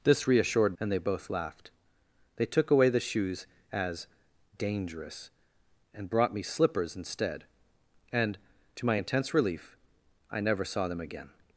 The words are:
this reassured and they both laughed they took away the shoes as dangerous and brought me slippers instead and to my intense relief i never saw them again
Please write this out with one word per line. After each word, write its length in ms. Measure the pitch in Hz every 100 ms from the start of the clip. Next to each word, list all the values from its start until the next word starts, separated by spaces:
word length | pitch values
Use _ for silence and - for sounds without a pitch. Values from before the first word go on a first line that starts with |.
this 240 | 143 139 -
reassured 480 | 123 - 117 104 90
and 120 | 107
they 80 | 95
both 320 | 95 92 -
laughed 400 | 95 80 - - _ _ _ _ _ _ -
they 80 |
took 240 | 117 - 151
away 200 | 139 127
the 100 | 120
shoes 480 | - 113 95 90 - _ _
as 380 | 104 90 82 - _ _ _ _ -
dangerous 720 | 104 104 92 80 73 - - _ _ _ _ _ _
and 160 | - 95
brought 260 | 113 117
me 80 | 101
slippers 540 | 92 - 123 98 85 98
instead 480 | - - 98 73 - _ _ _ _ _ _
and 260 | 120 110 98 _ _ _
to 100 | -
my 120 | 120
intense 400 | 107 87 131 131
relief 420 | 160 107 82 - _ _ _ _ _ _
i 100 | 110
never 240 | 104 98
saw 240 | 95 107 90
them 120 | 85
again 280 | 80 73 69 _ _